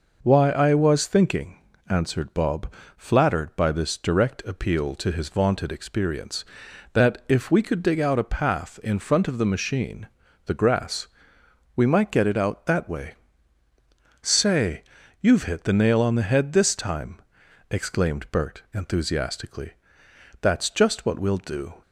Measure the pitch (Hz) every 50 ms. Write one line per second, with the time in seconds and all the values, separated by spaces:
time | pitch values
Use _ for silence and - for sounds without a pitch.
0 | _ _ _ _ - 120 135 143 139 143 - 139 143 147 147 147 151 151 147 143
1 | - - - 196 190 - - 76 69 95 - _ _ _ _ _ _ - 95 87
2 | 82 - - - 78 - _ 87 80 73 73 80 - - - - - - _ _
3 | - - - 127 151 151 92 80 76 71 _ - 85 80 76 80 80 - - -
4 | - 87 85 90 117 123 - - - - 92 _ - 98 85 78 73 71 71 -
5 | - 98 78 82 76 - - 98 95 98 95 - 92 - - - - - - 110
6 | 98 87 78 62 - - - - - - - - - - - - - - _ 113
7 | 123 123 117 - _ - 135 123 - - 156 214 214 - - 170 175 175 160 160
8 | 147 143 139 120 110 - - - 151 135 98 76 87 - - - - 107 104 98
9 | - - 147 170 190 160 131 117 113 101 95 90 - - 139 135 104 62 50 -
10 | 110 - _ _ _ _ _ _ _ - 82 - 104 117 127 101 - - - -
11 | - _ _ _ - _ _ _ _ _ _ _ _ _ _ - 123 123 156 196
12 | 214 - - 123 104 104 101 110 98 101 107 - _ - 165 175 - - 85 73
13 | 69 76 - _ _ _ _ _ _ _ _ _ _ _ _ _ _ _ _ _
14 | _ _ _ _ - - - - - 208 185 156 113 87 73 - _ _ - -
15 | - - _ _ - 220 254 185 - 101 85 80 _ - 98 101 110 113 113 113
16 | 117 120 117 117 110 92 127 139 139 143 156 190 196 - - - - 98 82 76
17 | 64 62 80 - _ _ _ _ _ _ - _ _ _ - 98 - - - 95
18 | 90 82 73 73 - - - 87 73 71 - - _ _ - 104 87 - - 87
19 | 76 - 82 76 65 - - - - - - - 69 80 - _ _ _ _ _
20 | _ _ _ - - - - - - 101 87 - - - _ - 208 220 - -
21 | - 117 - - 95 98 98 92 - - 78 71 69 85 90 - _ _